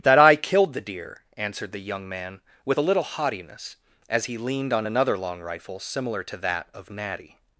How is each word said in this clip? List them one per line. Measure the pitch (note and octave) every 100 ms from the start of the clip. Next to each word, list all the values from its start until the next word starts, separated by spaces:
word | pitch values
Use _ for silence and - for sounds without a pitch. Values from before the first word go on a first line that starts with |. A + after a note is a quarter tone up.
"That | C3+ C3+
I | D3+
killed | D3+ - F#3+ F#3+
the | B2+
deer," | G#2 F#2 E2 - _ -
answered | G#2 G#2 G2+
the | G2+ G2
young | G2 F#2+
man, | F#2 F#2 F#2+ _ _
with | - C#3
a | D#3+
little | F#3+
haughtiness, | D3+ - C#3+ G2+ E2 - - - _ _ _
as | A#2
he | A2+ A#2
leaned | A#2+ C3+ C3+
on | A#2 G#2+
another | A#2 C3 G2
long | F#2 F2+
rifle | E2+ E2+ - F#2+
similar | - C#3 B2+ G#2
to | - F#2+
that | F2+ F2 -
of | G#2+ F#2+
Natty. | G2+ G#2 F#2+ D#2 _ _